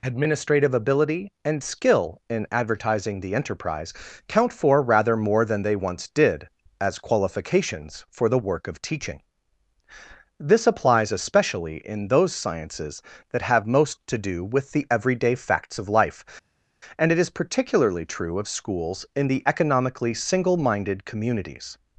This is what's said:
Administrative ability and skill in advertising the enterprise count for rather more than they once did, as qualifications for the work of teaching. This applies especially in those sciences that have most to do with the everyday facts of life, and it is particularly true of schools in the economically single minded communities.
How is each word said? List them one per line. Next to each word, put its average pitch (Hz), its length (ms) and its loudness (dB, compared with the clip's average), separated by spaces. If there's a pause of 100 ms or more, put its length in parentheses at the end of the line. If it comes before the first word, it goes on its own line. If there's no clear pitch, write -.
Administrative 139 680 2
ability 147 580 0 (140)
and 147 180 -2
skill 110 680 0
in 110 240 -2
advertising 110 640 -2
the 92 160 -6
enterprise 85 580 -6 (360)
count 233 240 2
for 143 280 4
rather 113 360 4
more 107 280 2
than 104 180 -2
they 104 120 0
once 92 320 -6
did, 101 420 2 (300)
as 98 200 -2
qualifications 98 1080 -2
for 117 200 0
the 127 100 4
work 95 300 -4
of 82 120 -12
teaching. 85 400 -8 (1160)
This 208 300 4
applies 117 420 4
especially 87 680 -2
in 104 280 -8
those 151 260 4
sciences 80 680 -8 (280)
that 123 120 -4
have 113 240 2
most 143 400 2
to 120 120 -2
do 92 260 -4
with 127 260 -2
the 147 180 -2
everyday 120 460 2
facts - 440 -2
of 98 100 -8
life, 104 360 2 (720)
and 165 140 2
it 165 80 4
is 175 100 2
particularly 127 800 0
true 87 320 -4
of 107 80 -6
schools 90 580 -6 (100)
in 139 120 0
the 131 200 0
economically 131 680 0
single 185 420 0
minded 101 480 0
communities. 107 720 -6 (220)